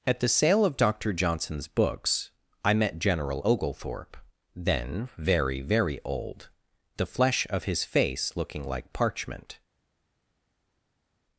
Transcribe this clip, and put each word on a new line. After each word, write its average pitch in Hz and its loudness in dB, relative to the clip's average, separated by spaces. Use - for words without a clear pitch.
At 127 0
the 123 2
sale 196 4
of 156 0
Doctor 110 2
Johnson's 82 -2
books - 0
I 104 4
met 107 2
General 76 0
Oglethorpe, 71 -2
then 85 -2
very, 78 2
very 80 0
old, 58 -6
the 98 -2
flesh - 0
of 92 -2
his 90 -2
face 82 -2
looking 78 -4
like 65 -8
parchment. - -4